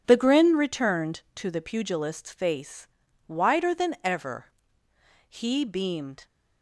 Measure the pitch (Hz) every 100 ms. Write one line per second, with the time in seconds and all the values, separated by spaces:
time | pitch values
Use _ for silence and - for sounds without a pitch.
0 | - 240 254 294 339 311 285 - 233 175
1 | 160 165 _ - 196 165 160 226 202 165
2 | 151 156 - - 180 143 143 - - _
3 | _ _ - 160 196 320 349 349 359 -
4 | 185 175 139 117 - _ _ _ _ _
5 | _ _ _ - 233 269 254 185 190 170
6 | 139 135 - _ _ _